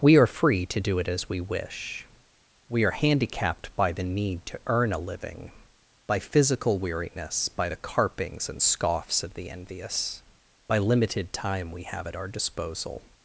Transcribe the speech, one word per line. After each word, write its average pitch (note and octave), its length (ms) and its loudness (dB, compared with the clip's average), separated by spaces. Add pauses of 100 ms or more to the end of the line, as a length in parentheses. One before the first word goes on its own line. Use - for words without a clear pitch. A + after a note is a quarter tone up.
We D3+ 140 12
are C3 80 10
free G#2+ 400 2
to - 160 -2
do F#2+ 160 2
it F2+ 100 0
as F2 220 -2
we F#2+ 100 -2
wish. - 680 -6 (600)
We A#2 180 2
are F#2 60 4
handicapped C3 840 0
by F#2 160 2
the F2+ 120 -4
need F#2 440 -2
to - 180 -10
earn A#2 260 2
a F2 60 -2
living, E2+ 540 -10 (560)
by G#2 100 0
physical B2+ 640 2
weariness, E2+ 720 -4
by F2 200 -4
the D#2+ 80 -4
carpings E2+ 760 -4
and - 140 -4
scoffs - 600 0
of F2+ 100 -12
the F2+ 160 -10
envious, - 720 -8 (460)
by A2+ 100 4
limited G#2+ 560 2
time F#2+ 380 -4
we E2+ 100 -10
have F2 260 -8
at E2 80 -8
our F#2 140 -8
disposal. E2 760 -6 (200)